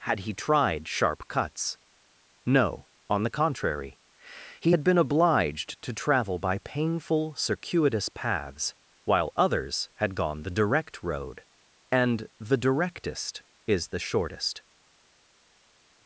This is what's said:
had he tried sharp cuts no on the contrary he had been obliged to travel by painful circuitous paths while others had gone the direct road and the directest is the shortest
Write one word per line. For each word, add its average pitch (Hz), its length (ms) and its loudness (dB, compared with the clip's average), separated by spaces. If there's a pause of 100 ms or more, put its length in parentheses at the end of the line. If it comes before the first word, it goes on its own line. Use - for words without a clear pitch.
had 113 200 -2
he 101 120 -4
tried 101 540 2
sharp - 400 0
cuts - 500 -4 (680)
no 123 440 2 (200)
on 101 140 2
the 110 80 0
contrary 82 720 -2 (600)
he 170 140 4
had 165 140 4
been 180 160 6
obliged 135 840 2
to 123 120 -8
travel 107 440 0
by 92 220 0
painful 156 720 -2
circuitous 139 760 0
paths 73 680 -4 (300)
while 87 300 2
others 85 600 0
had 98 200 -2
gone 78 280 -2
the 90 160 -2
direct 113 420 0
road 71 440 -6 (460)
and 123 360 2 (120)
the 117 200 2
directest 135 840 -2 (220)
is 92 220 2
the 90 120 -6
shortest - 600 -4 (1400)